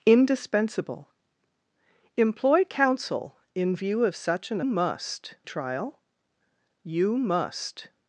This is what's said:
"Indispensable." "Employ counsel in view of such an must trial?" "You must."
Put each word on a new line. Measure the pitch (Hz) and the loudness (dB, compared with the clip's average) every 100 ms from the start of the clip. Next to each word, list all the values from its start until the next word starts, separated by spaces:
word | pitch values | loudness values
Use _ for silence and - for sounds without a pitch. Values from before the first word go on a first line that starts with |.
"Indispensable." | - 233 262 262 - 208 220 - 156 147 147 _ _ _ _ _ _ _ _ _ _ - | 8 6 6 2 0 -2 0 -4 -6 -12 -14 _ _ _ _ _ _ _ _ _ _ 0
"Employ | 220 214 262 320 | 0 2 4 4
counsel | 381 - 269 262 - 123 - _ _ | 2 2 2 2 -4 -6 -6 _ _
in | 185 180 180 | -2 -2 0
view | 196 214 | -2 0
of | 226 - | 0 0
such | - 180 - | -4 -4 -4
an | 214 | -4
must | 269 190 175 92 - - - - | -2 0 0 -2 -10 -12 -16 -20
trial?" | - 160 131 131 240 _ _ _ _ _ _ _ _ _ | -10 -8 -6 -6 -6 _ _ _ _ _ _ _ _ _
"You | 165 165 196 247 | -6 0 0 0
must." | 240 175 120 - - - - _ | 0 0 -2 -6 -12 -14 -20 _